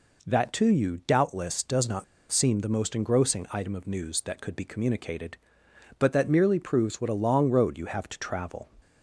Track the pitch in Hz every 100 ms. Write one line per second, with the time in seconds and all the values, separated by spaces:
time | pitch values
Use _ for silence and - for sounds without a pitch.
0 | _ _ - 117 - - 226 180 95 87
1 | - 131 143 95 87 - - 131 120 95
2 | - _ _ - 135 104 107 110 107 113
3 | 107 123 131 101 - 104 95 98 98 95
4 | 82 82 - - - 85 92 - 120 107
5 | - 82 82 - _ _ _ - - -
6 | 135 139 139 156 196 190 - 135 110 -
7 | 117 104 110 135 143 127 101 69 82 101
8 | - - - 92 87 - - - _ _